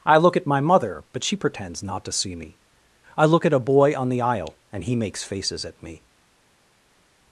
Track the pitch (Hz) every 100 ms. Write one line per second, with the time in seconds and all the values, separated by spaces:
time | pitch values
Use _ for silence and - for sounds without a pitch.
0 | - 160 170 170 143 139 147 185 107 78
1 | - 127 - 196 147 - 92 82 98 98
2 | - - 98 87 80 _ _ _ _ _
3 | _ - 156 165 170 143 117 139 139 135
4 | 127 123 120 113 76 - _ 101 87 120
5 | 104 - - 98 - 82 85 - 82 80
6 | _ _ _ _ _ _ _ _ _ _
7 | _ _ _